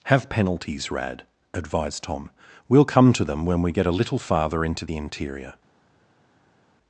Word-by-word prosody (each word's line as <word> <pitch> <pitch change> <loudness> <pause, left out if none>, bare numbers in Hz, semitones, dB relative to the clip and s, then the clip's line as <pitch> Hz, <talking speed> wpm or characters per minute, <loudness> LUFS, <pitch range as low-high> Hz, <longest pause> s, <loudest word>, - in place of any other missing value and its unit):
"Have 135 -3 +3
penalties, 90 -6 -2
Rad," 65 -1 -7 0.3
advised - - -5
Tom. - - -8 0.4
"We'll 140 +4 +8
come 130 -1 +7
to 125 - 0
them 75 +2 -4
when 90 -1 +1
we 85 0 0
get 95 +4 0
a 90 - +2
little 120 +8 -1
farther 80 -3 -1
into 80 +1 -4
the 80 - -7
interior. 70 -3 -9
85 Hz, 155 wpm, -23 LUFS, 75-115 Hz, 0.4 s, We'll